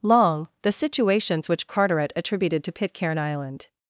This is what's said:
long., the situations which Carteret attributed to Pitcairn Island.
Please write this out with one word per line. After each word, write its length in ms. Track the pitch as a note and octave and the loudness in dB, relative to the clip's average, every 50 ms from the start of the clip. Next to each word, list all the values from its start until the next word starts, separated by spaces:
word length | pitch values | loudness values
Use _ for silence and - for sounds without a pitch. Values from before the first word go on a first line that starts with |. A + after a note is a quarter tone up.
long., 460 | - G#3 A3+ A#3+ A3 F3 D#3 D3+ D#3+ - _ _ | 4 6 6 6 6 4 2 -2 -6 -10 _ _
the 100 | - G#3 | -2 -2
situations 760 | G#3 - D#4 D4+ - - A#3 G3 G3 G#3+ - - F3+ D#3+ - - | 0 0 -2 -2 0 2 2 4 2 2 2 0 -2 -2 0 -2
which 180 | E3+ - - | -2 -2 -2
Carteret 460 | - - G#3 G3+ F#3+ E3+ D#3 D3 C#3+ - | -4 0 2 2 2 2 0 0 -2 -4
attributed 460 | D#3+ E3+ - G#3 F#3 F#3 E3+ E3 D#3 - | -6 -4 -4 -2 -2 0 0 0 -2 -4
to 80 | - | -6
Pitcairn 460 | - - G#3 F#3 _ - F#3+ D#3+ D#3+ | -6 -4 -6 -6 _ -4 -4 -2 -2
Island. 500 | D#3 D3 D3+ D3 C#3+ C#3 C3+ C3+ C#3 - _ _ _ _ | -2 -2 -4 -4 -6 -6 -8 -12 -14 -18 _ _ _ _